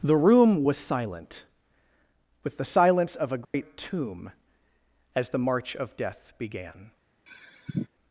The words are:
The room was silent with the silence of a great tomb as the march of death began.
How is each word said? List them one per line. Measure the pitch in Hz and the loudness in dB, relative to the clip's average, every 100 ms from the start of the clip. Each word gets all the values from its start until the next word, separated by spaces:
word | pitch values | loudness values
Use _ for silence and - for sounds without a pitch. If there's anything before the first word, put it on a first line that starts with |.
The | 147 156 | 4 4
room | 165 247 233 185 | 6 8 6 4
was | 139 139 | 2 0
silent | - 131 113 85 80 - _ _ _ _ _ _ _ _ _ _ | -2 -4 -4 -10 -14 -18 _ _ _ _ _ _ _ _ _ _
with | 139 - | -10 -6
the | |
silence | 170 196 175 180 170 - | 0 4 4 4 0 -4
of | 139 | -4
a | 127 | -6
great | 120 139 - - | -6 -8 -8 -14
tomb | - 180 120 87 90 _ _ _ _ _ _ _ _ | -8 -6 -6 -8 -16 _ _ _ _ _ _ _ _
as | 131 123 | -6 -4
the | 135 | -2
march | 127 127 - | -2 -2 -6
of | - 123 - | -10 -10 -6
death | 104 - _ _ | -8 -8 _ _
began. | 110 104 87 80 104 _ _ _ _ - - _ - - - _ _ | -10 -10 -14 -18 -20 _ _ _ _ -20 -20 _ -8 -8 -8 _ _